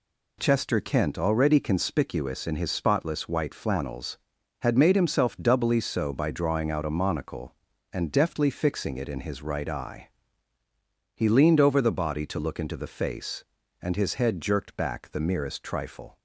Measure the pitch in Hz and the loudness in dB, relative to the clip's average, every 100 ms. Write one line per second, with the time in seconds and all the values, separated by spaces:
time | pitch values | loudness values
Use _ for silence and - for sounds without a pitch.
0 | _ _ _ _ - 139 - 110 - 131 | _ _ _ _ 2 2 2 -2 2 2
1 | 82 71 90 110 147 151 - 92 - - | 2 0 0 4 4 4 4 0 0 -2
2 | 135 82 67 65 - 78 85 - 113 104 | 0 -2 -4 -4 -4 -2 -2 -2 0 0
3 | 80 76 - 82 76 - 110 95 67 60 | -2 -6 -2 -2 -2 -4 -2 0 -2 -8
4 | 62 - _ _ _ _ 120 117 160 190 | -12 -14 _ _ _ _ 2 4 4 4
5 | 175 - 123 - - 127 120 117 - - | 2 2 0 0 2 2 4 2 0 -2
6 | 76 71 78 76 82 80 78 78 76 80 | -2 -2 -4 -2 -2 0 -2 -2 -2 0
7 | 95 78 - 62 64 _ _ _ _ 95 | 0 -2 -6 -10 -12 _ _ _ _ -4
8 | 82 135 165 - 147 - 151 - 78 65 | 0 2 0 0 -2 0 -2 -2 -6 -6
9 | 71 71 73 69 73 73 73 73 58 55 | -6 -6 -6 -6 -4 -4 -4 -6 -8 -12
10 | - _ _ _ _ _ _ _ _ _ | -20 _ _ _ _ _ _ _ _ _
11 | _ _ 110 117 160 156 143 135 117 87 | _ _ 4 6 6 6 6 4 2 0
12 | 80 71 76 - 78 - 78 80 73 - | -2 -2 -4 -4 -4 -4 -6 -4 -8 -4
13 | 76 57 - - _ _ _ _ 90 92 | -4 -4 -10 -12 _ _ _ _ -4 -2
14 | 95 - 120 95 101 101 - - 78 58 | -2 0 -2 0 0 0 0 -6 -4 -4
15 | - 76 80 87 71 - - 78 69 - | -8 -4 -2 0 -4 -8 -6 -6 -6 -12
16 | 57 _ | -16 _